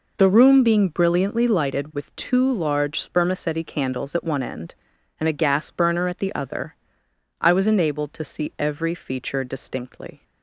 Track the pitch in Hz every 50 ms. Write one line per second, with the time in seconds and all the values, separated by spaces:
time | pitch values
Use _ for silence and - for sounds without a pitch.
0 | _ _ _ - 196 190 185 226 254 269 269 269 247 226 220 208 202 175 - -
1 | 175 170 175 180 190 202 - 226 240 240 220 165 147 139 139 143 143 151 - 143
2 | - _ _ - - - 247 247 254 262 262 196 160 151 147 143 147 151 - -
3 | - - _ 180 175 180 185 - - 170 151 165 160 - - 151 135 131 127 123
4 | 131 139 - - - 165 151 135 123 123 - - 165 175 - _ _ _ _ _
5 | _ _ _ _ 156 160 151 - 160 143 139 151 - - _ - 170 170 170 175
6 | 180 180 175 _ 196 190 - - 139 135 - - - 160 _ _ _ _ _ _
7 | _ _ _ _ _ _ _ _ - 165 180 185 190 214 220 202 165 151 143 151
8 | 151 147 - - 151 - - - 151 - _ - 147 151 147 143 160 160 170 -
9 | - - 135 131 - - - 135 131 127 139 135 - - - 127 120 - - -
10 | - - 143 - _ _ _ _